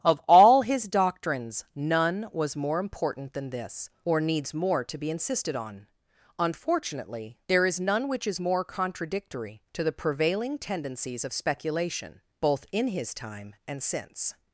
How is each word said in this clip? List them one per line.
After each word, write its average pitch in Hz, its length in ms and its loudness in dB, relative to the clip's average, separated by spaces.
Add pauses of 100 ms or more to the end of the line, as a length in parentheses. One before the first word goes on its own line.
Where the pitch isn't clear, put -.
Of 160 240 4
all 220 360 10
his 226 240 0
doctrines 160 760 -2 (120)
none 165 580 2
was 151 220 -2
more 147 240 0
important 156 540 -4
than 135 180 -6
this, 120 400 -10 (120)
or 165 160 2
needs 156 320 0
more 160 320 0
to - 140 -8
be 151 140 -4
insisted 170 440 -4
on; 104 300 -8 (540)
unfortunately 135 1040 -4
there 185 220 4
is 185 120 -2
none 202 280 0
which 262 180 -4
is 185 160 -4
more 180 240 0
contradictory 165 1000 -6 (120)
to 170 100 -4
the 160 80 2
prevailing 180 680 -2
tendencies 135 680 -6
of 131 80 -8
speculation, 156 880 -4 (180)
both 147 320 2
in 233 160 0
his 180 260 -4
time 104 420 -12 (120)
and 139 160 -8
since. - 520 -8 (180)